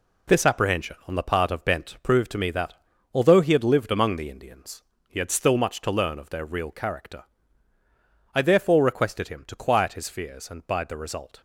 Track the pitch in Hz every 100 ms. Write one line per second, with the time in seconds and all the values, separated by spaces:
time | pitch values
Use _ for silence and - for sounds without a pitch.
0 | _ _ - 165 147 - 98 87 - -
1 | - 92 - 98 90 87 - 85 - -
2 | - 127 113 104 90 87 85 _ _ _
3 | _ 131 127 185 151 151 113 143 113 104
4 | 110 85 76 65 - - - - _ _
5 | _ 95 87 - 143 123 113 - - 101
6 | 90 73 - 82 78 85 78 - 110 73
7 | - 69 - _ _ _ _ _ _ _
8 | _ _ _ 135 135 196 - 165 131 -
9 | 110 - 90 71 - - - 117 90 -
10 | - - 80 67 - 85 - 92 82 78
11 | 78 85 69 -